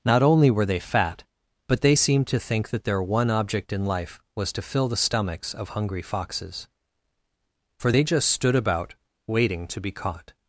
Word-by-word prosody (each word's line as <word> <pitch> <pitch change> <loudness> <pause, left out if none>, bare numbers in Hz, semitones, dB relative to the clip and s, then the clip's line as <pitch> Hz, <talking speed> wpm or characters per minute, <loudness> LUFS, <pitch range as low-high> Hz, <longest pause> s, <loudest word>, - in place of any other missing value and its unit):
Not 120 +2 +4
only 150 -1 +7
were 105 -3 +2
they 95 -3 -1
fat, - - -1 0.4
but 130 - +1
they 145 0 +6
seemed 140 -2 +4
to 125 - 0
think 110 -1 -3
that 120 -2 -5
their 100 -4 0
one 110 +5 0
object 110 -2 -2
in 100 0 -3
life 90 -3 -5 0.2
was - - -3
to - - -5
fill 135 -1 -1
the 120 - -4
stomachs 100 -5 -1
of 100 -5 -10
hungry 95 -3 -5
foxes, - - -7 1.1
for 125 - 0
they 130 +4 +5
just 155 -2 +2
stood 130 0 +3
about 85 -9 -1 0.3
waiting 110 -7 0
to - - -7
be 100 -1 -6
caught. - - -9
110 Hz, 190 wpm, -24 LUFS, 100-130 Hz, 1.1 s, only